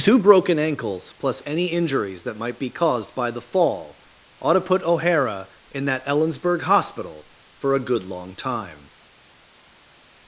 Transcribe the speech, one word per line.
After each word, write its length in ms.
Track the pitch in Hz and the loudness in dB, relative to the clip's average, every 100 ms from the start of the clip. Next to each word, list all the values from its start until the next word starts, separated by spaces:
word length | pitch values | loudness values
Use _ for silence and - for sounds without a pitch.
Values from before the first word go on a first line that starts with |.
Two 140 | - 240 | 6 6
broken 400 | 190 190 - 156 | 8 8 6 0
ankles 560 | 156 139 110 92 - - | 0 -2 -4 -6 -10 -4
plus 240 | 135 135 | -2 -2
any 220 | 147 156 180 | -4 -4 -2
injuries 560 | 170 165 135 101 92 | 0 0 0 -2 -6
that 120 | 123 | -10
might 220 | 107 117 117 | -6 -8 -6
be 140 | 127 | -8
caused 420 | - 170 120 104 | 0 0 0 -4
by 160 | - 120 | -6 -6
the 180 | 117 - | -6 -4
fall 520 | 185 160 95 78 - - - - - | 2 2 0 -10 -18 -20 -20 -20 -4
ought 120 | 139 | 2
to 80 | 180 | 2
put 200 | 180 185 | 2 0
O'Hara 680 | 170 165 170 165 123 98 95 - - | 2 0 2 2 0 -4 -12 -20 -14
in 160 | 139 | -6
that 180 | 139 131 139 | -4 -4 -2
Ellensburg 560 | 143 160 139 175 175 | 0 0 -2 -2 -2
hospital 640 | 165 196 - - 92 78 - - - | 2 2 2 -8 -12 -14 -20 -20 -20
for 220 | - 139 | -6 0
a 40 | 135 | 0
good 280 | 120 120 92 | 0 -2 -2
long 260 | 90 90 | -10 -10
time. 540 | 92 131 120 92 76 71 - - - - - - - - - - - - - | -8 -6 -6 -8 -16 -20 -20 -20 -20 -20 -20 -20 -20 -20 -20 -20 -20 -20 -20